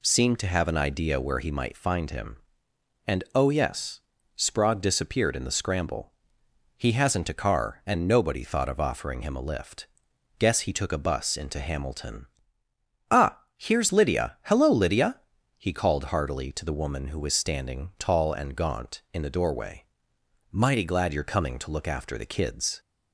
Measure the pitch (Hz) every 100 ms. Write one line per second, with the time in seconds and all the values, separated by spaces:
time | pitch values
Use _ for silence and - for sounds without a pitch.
0 | - - 123 117 98 87 85 80 71 67
1 | 80 69 65 64 80 71 60 - 92 90
2 | 76 64 53 58 _ _ _ _ _ _
3 | - 95 - 131 139 147 131 - - -
4 | _ _ _ - - - 107 104 98 -
5 | - 135 90 69 64 - - 92 85 55
6 | - _ _ _ _ _ _ _ 120 113
7 | 139 95 85 - 101 82 55 - - 104
8 | 87 120 80 67 - 76 65 - 69 60
9 | 78 64 76 65 67 71 - - - _
10 | _ _ _ _ 110 113 - - 95 76
11 | 71 71 - 67 71 73 69 76 67 65
12 | 64 53 60 _ _ _ _ _ _ _
13 | _ 240 208 - _ _ - 226 220 196
14 | 180 65 58 - - 226 302 135 90 104
15 | 185 - _ _ _ _ 98 85 95 71
16 | - 80 71 67 65 - 80 76 76 69
17 | 67 76 73 - - 71 65 65 78 _
18 | - 85 78 - 69 69 80 57 64 -
19 | _ 85 73 87 87 64 50 - _ _
20 | _ _ _ _ _ 95 127 127 85 90
21 | 90 73 71 104 73 62 - 76 78 71
22 | - 57 53 - 67 - - - _ _
23 | _